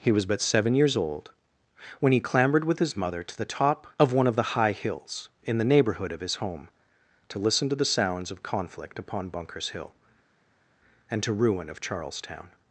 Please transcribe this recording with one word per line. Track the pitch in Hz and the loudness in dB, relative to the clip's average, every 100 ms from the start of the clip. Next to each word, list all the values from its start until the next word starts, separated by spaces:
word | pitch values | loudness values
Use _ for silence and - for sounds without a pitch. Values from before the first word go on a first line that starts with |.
He | 123 | 4
was | 104 | 2
but | 95 101 | 2 -2
seven | - 113 110 | 2 2 2
years | 127 147 123 | 2 2 2
old | 80 76 - _ _ _ _ _ - - | -2 -6 -12 _ _ _ _ _ -20 0
when | 135 | 2
he | 127 | 4
clambered | - 131 131 151 | 4 4 4 4
with | 156 170 | 2 0
his | 160 101 | 0 0
mother | 90 87 | -4 -4
to | 87 - | -10 -10
the | |
top | 110 - 139 151 - - | -8 0 0 0 -8 4
of | 147 | 4
one | 127 | 6
of | 127 | 4
the | 113 110 123 | 2 0 2
high | 107 | 2
hills | 101 113 80 - - - _ | 0 -4 -6 -10 -14 -14 _
in | - 113 | -4 0
the | |
neighborhood | 113 147 113 95 92 | 6 6 6 0 -6
of | 80 | -6
his | 90 | -8
home | - 104 80 71 _ _ _ _ _ _ | -6 -6 -8 -14 _ _ _ _ _ _
to | 104 | 0
listen | 107 - 139 | 2 2 0
to | |
the | 135 | 0
sounds | 139 - 95 90 90 | 0 2 0 -2 -8
of | 98 | -12
conflict | - 107 87 - 78 - | -6 -4 -4 -10 -12 -12
upon | - 104 92 | -8 -6 -6
Bunker's | 87 82 - - | -8 -10 -10 -8
Hill, | 87 78 _ _ _ _ _ _ _ _ _ _ _ _ | -8 -12 _ _ _ _ _ _ _ _ _ _ _ _
and | 107 | -4
to | 107 | -2
ruin | 104 117 95 78 | 2 2 2 -6
of | - | -10
Charlestown. | - 92 73 - - 78 90 _ _ | -8 -6 -8 -10 -12 -16 -16 _ _